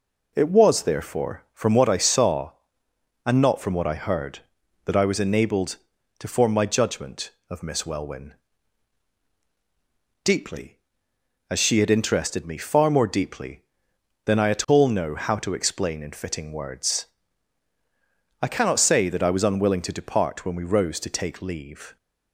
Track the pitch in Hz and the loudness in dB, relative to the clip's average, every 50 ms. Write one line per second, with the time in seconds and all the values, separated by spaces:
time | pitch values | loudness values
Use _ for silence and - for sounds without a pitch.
0 | _ _ _ _ _ _ _ - 151 156 180 220 220 185 123 - - - 78 71 | _ _ _ _ _ _ _ 0 0 4 8 8 8 8 6 2 0 -2 -2 -2
1 | - - - 80 71 - - - _ _ _ - - 110 110 120 131 113 98 92 | -4 -6 -6 -4 -4 -4 -8 -12 _ _ _ -2 0 4 6 6 6 4 2 2
2 | - - - - 123 95 78 69 67 78 _ _ _ _ _ _ _ _ _ _ | 2 0 2 4 4 4 2 0 -4 -8 _ _ _ _ _ _ _ _ _ _
3 | _ _ _ _ _ 120 123 131 139 131 - - - 101 90 87 85 76 80 80 | _ _ _ _ _ 0 2 4 4 4 2 0 -4 -4 -2 -2 -2 -2 -4 -4
4 | - 110 92 80 69 69 - - _ _ _ _ _ _ _ _ _ - 90 101 | -4 -4 -4 -4 -4 -10 -14 -18 _ _ _ _ _ _ _ _ _ 0 2 2
5 | 101 98 98 101 101 98 104 110 113 107 107 95 92 90 - _ _ _ _ _ | 2 2 0 0 0 2 2 2 2 2 0 -2 -2 -4 -8 _ _ _ _ _
6 | _ _ _ _ - 113 - - 123 110 107 107 107 98 - - 117 104 - - | _ _ _ _ -12 -6 0 2 2 2 4 0 0 0 2 0 0 0 -2 -10
7 | - 67 - - - - _ _ _ _ 87 - - 80 73 - - 82 78 76 | -12 -14 -12 -14 -14 -14 _ _ _ _ -12 -10 -8 -8 -8 -8 -6 -6 -8 -8
8 | 76 71 69 65 69 69 - _ _ _ _ _ _ _ _ _ _ _ _ _ | -8 -8 -10 -12 -12 -18 -20 _ _ _ _ _ _ _ _ _ _ _ _ _
9 | _ _ _ _ _ _ _ _ _ _ _ _ _ _ _ _ _ _ _ _ | _ _ _ _ _ _ _ _ _ _ _ _ _ _ _ _ _ _ _ _
10 | _ _ _ _ _ 196 202 - - - - 69 - - _ _ _ _ _ _ | _ _ _ _ _ 0 0 0 -2 -8 -12 -12 -14 -16 _ _ _ _ _ _
11 | _ _ _ _ _ _ _ _ _ _ 95 - - - 120 107 104 101 107 110 | _ _ _ _ _ _ _ _ _ _ -2 -2 0 2 4 4 4 4 4 2
12 | 107 - 110 87 82 - - 90 73 82 80 78 - - - 147 151 156 151 139 | 2 0 0 0 0 -4 -8 -8 -8 -8 -10 -10 -6 0 2 2 4 4 4 2
13 | 120 101 - 101 90 - - - 67 65 71 - _ _ _ _ _ _ _ _ | 2 2 0 -2 -2 -2 -8 -14 -14 -14 -14 -16 _ _ _ _ _ _ _ _
14 | _ _ _ _ _ - 107 110 107 107 104 - - - 147 143 143 131 110 95 | _ _ _ _ _ 0 2 2 2 2 0 -2 2 4 6 6 6 4 2 -2
15 | 85 78 73 - - - 110 98 - 101 90 - - - - - 98 85 80 76 | -2 -4 -6 -6 -2 -2 -2 -2 -2 -6 -6 -2 -4 -4 -2 -2 -4 -4 -4 -6
16 | 73 76 - - - 90 - - 78 76 78 76 71 67 65 67 - - - - | -10 -14 -12 -12 -10 -8 -8 -8 -8 -10 -10 -10 -8 -10 -10 -6 -4 -4 -4 -4
17 | - _ _ _ _ _ _ _ _ _ _ _ _ _ _ _ _ _ _ _ | -6 _ _ _ _ _ _ _ _ _ _ _ _ _ _ _ _ _ _ _
18 | _ _ _ _ _ _ _ _ - 120 - - 240 190 147 - - - 165 127 | _ _ _ _ _ _ _ _ -6 -6 -2 0 0 2 2 2 2 4 4 2
19 | 95 90 80 87 92 87 90 95 104 104 98 98 101 101 98 90 - - 85 - | 2 0 0 2 2 2 2 2 2 2 2 2 2 2 2 0 -4 -6 -8 -8
20 | - - - 110 92 71 - - - 95 87 87 87 87 101 104 95 82 76 - | -12 -2 0 0 0 0 -4 -8 -8 -8 -6 -6 -4 0 0 2 2 0 -4 -8
21 | - - - - 98 82 - - 95 92 87 78 69 71 76 - - - - _ | -10 -8 -6 -6 -6 -6 -8 -8 -10 -8 -8 -10 -10 -16 -18 -18 -20 -20 -20 _
22 | _ _ _ _ _ _ | _ _ _ _ _ _